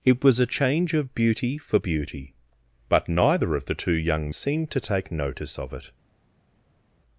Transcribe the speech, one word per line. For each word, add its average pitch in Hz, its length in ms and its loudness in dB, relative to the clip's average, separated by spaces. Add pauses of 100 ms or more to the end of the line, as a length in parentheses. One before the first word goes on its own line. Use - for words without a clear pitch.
It 127 200 4
was 127 160 6
a 123 80 4
change 151 480 0
of 147 180 -2
beauty 120 460 0
for - 180 0
beauty; 73 580 -2 (540)
but - 220 2
neither 95 480 2
of 67 80 -6
the 80 100 -4
two 85 220 0
young 78 340 0
seemed 156 400 -2
to 135 100 -2
take 98 300 -4
notice 73 480 -4
of 67 160 -8
it. - 160 -12 (1300)